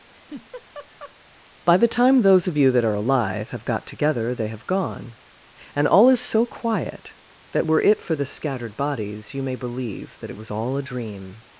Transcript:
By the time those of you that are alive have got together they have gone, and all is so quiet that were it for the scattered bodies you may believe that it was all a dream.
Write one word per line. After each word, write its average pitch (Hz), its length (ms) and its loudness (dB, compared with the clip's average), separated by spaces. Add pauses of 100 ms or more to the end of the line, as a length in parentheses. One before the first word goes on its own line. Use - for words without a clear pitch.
(1700)
By 175 120 6
the 233 100 4
time 254 340 4
those 190 240 6
of 156 100 -2
you 135 140 6
that 120 140 4
are 107 100 2
alive 107 560 0
have - 140 -8
got - 240 -4
together 123 480 -2
they 113 100 -2
have 110 220 -8
gone, 117 480 -4 (580)
and 147 140 2
all 214 200 8
is 254 120 4
so 226 260 0
quiet - 720 -6 (380)
that 156 140 0
were 156 160 2
it 208 200 2
for 160 160 -2
the 139 80 -2
scattered 120 500 -6
bodies 110 580 -6
you 139 80 -4
may 131 140 -4
believe 120 640 -6
that - 100 -8
it - 60 -8
was 107 160 -10
all 117 240 -2
a 143 80 -2
dream. 110 640 -8 (160)